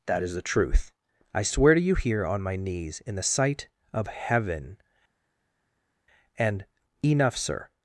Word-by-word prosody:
That 90 0 0
is 90 0 -4
the 90 - -5
truth. - - 0 0.4
I - - 0
swear 135 +9 +7
to 165 - +4
you 185 +2 +3
here 110 - -1
on 100 +1 -2
my 95 0 -3
knees 90 -5 -6
in 105 - -7
the 95 - -5
sight 140 +7 +1 0.2
of 110 -2 -3
Heaven! 90 - -2 1.6
And..." 105 -4 0 0.4
"Enough, 145 -4 +4
sir! - - -4
105 Hz, 155 wpm, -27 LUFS, 95-135 Hz, 1.6 s, swear